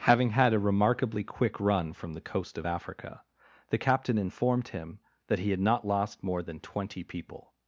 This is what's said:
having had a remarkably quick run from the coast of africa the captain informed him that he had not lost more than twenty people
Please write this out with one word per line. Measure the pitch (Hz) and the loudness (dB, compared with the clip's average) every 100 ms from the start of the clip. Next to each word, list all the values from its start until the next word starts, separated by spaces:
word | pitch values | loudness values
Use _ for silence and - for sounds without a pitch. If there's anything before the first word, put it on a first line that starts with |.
having | - 120 123 | 6 4 4
had | 113 127 | 4 4
a | 110 | 4
remarkably | 101 101 107 123 117 117 | 2 4 4 2 0 -2
quick | - - 117 - | -6 -2 -2 2
run | 101 98 80 | 2 2 0
from | - 85 | -6 -8
the | 80 | -8
coast | - 95 90 - | -4 -4 -4 -6
of | |
africa | 85 87 - - - - _ _ _ _ _ | -4 -4 -6 -12 -12 -14 _ _ _ _ _
the | 113 | 0
captain | - 127 - 110 | 2 2 2 0
informed | 95 - 123 123 120 | 0 -2 0 0 -2
him | 90 82 101 _ _ _ | -8 -10 -14 _ _ _
that | 95 | -2
he | 101 | 0
had | 95 | 2
not | 101 117 | 2 2
lost | 104 101 104 - | 0 -2 -2 -4
more | 95 90 | -4 -4
than | 85 80 | -4 -10
twenty | - 107 101 95 | -8 -6 -6 -8
people | 85 87 - - _ _ | -8 -10 -10 -16 _ _